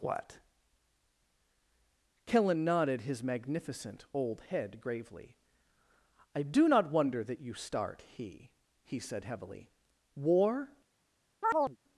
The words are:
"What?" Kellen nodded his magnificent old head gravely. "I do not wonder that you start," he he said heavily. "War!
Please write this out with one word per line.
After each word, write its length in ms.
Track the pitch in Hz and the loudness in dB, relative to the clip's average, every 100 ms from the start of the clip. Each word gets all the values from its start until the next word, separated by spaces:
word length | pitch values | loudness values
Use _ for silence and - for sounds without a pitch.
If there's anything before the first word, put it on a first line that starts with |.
"What?" 380 | - - - - _ _ _ _ _ _ _ _ _ _ _ _ _ _ _ _ _ _ | -4 -4 -8 -20 _ _ _ _ _ _ _ _ _ _ _ _ _ _ _ _ _ _
Kellen 400 | - 233 196 165 | 2 4 4 4
nodded 360 | 160 170 147 127 | 4 4 2 0
his 220 | 113 123 | -4 -4
magnificent 800 | 127 123 120 160 156 123 - 98 - | -2 -4 -2 -6 -6 -10 -10 -14 -6
old 260 | 143 123 110 | -2 -2 -4
head 400 | - 180 104 113 | -6 -4 -4 -8
gravely. 560 | 127 117 117 85 - _ _ _ _ _ _ _ _ _ _ | -6 -6 -8 -16 -18 _ _ _ _ _ _ _ _ _ _
"I 80 | 143 | -6
do 260 | 143 262 330 | 0 4 6
not 220 | 254 160 | 6 4
wonder 340 | 160 139 120 | 2 2 0
that 180 | 107 123 | -4 -6
you 120 | 127 | -8
start," 480 | 110 - 120 98 92 | -10 -6 -4 -4 -6
he 520 | - - 107 - - _ _ _ | -18 -12 -12 -14 -20 _ _ _
he 140 | _ 131 | _ -10
said 280 | - 110 | -6 -8
heavily. 440 | 101 113 92 101 110 _ _ _ _ | -8 -10 -10 -14 -18 _ _ _ _
"War! 600 | - 143 180 208 254 277 - _ _ _ _ _ _ 440 320 277 - _ | -4 4 4 4 0 -6 -16 _ _ _ _ _ _ 2 2 0 -4 _